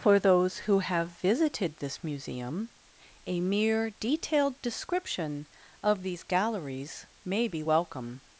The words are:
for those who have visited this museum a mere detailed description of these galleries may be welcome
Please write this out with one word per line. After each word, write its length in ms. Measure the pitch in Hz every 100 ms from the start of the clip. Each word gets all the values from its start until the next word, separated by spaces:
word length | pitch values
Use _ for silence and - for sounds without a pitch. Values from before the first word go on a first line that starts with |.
for 160 | 208 202
those 400 | 196 180 185 -
who 220 | - 196
have 400 | 175 175 170 175
visited 560 | 185 254 311 - 170 147
this 260 | 139 -
museum 680 | 156 143 139 127 123 170 226 _ _ _ - - -
a 120 | 180
mere 520 | 180 202 220 220 220 -
detailed 600 | 220 311 - 302 285 254
description 840 | 240 - - 349 - - 156 147 147 - - -
of 220 | 208 202
these 180 | 185 175
galleries 880 | - 185 214 214 143 131 143 - - _ 180
may 220 | 202 233
be 160 | 160
welcome 580 | 156 156 175 139 120 127 _